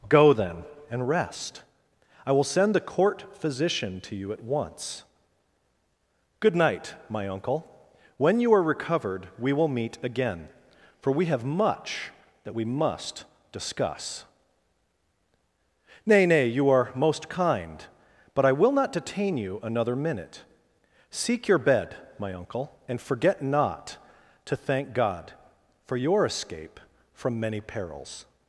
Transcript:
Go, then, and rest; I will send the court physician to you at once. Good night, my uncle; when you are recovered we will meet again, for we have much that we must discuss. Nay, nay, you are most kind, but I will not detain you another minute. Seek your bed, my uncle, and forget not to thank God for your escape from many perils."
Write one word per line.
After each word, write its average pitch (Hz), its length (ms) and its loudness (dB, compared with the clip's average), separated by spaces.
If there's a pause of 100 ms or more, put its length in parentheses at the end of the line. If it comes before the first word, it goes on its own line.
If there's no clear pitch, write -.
Go, 151 260 8
then, 87 300 -2 (260)
and 123 180 -4
rest; - 560 -6 (640)
I 139 60 -2
will 139 120 4
send 196 320 2
the 180 60 4
court - 440 0 (120)
physician 127 640 -4
to - 140 -12
you 98 160 -8
at - 120 -10
once. 120 600 -6 (1400)
Good 214 160 4
night, 156 400 0 (140)
my 107 180 -4
uncle; 117 400 -4 (500)
when 175 220 4
you 240 140 4
are 196 100 6
recovered 127 640 -2 (100)
we 127 160 0
will 156 140 2
meet 120 360 -2
again, 113 460 -4 (520)
for 135 100 0
we 160 160 0
have 127 180 -2
much 160 680 -4 (320)
that 107 120 -12
we 113 100 -2
must 120 600 -4 (280)
discuss. - 720 -6 (1800)
Nay, 202 200 8
nay, 156 200 6
you 135 240 2
are 127 240 4
most 147 340 0
kind, 101 560 -2 (500)
but 135 120 4
I 135 60 8
will 185 200 6
not 277 200 0
detain 190 440 -4
you 101 260 -6
another 117 320 -2
minute. 131 500 -6 (680)
Seek - 360 -2
your 185 120 6
bed, 117 380 2 (220)
my 101 140 -6
uncle, 92 420 -10 (140)
and 120 120 -6
forget 139 420 0
not 135 560 -2 (480)
to 143 100 -2
thank 135 380 -4
God 101 400 -2 (520)
for 131 100 -4
your 165 280 2
escape - 560 -8 (320)
from 120 260 -4
many 110 220 -4
perils." 82 680 -12 (220)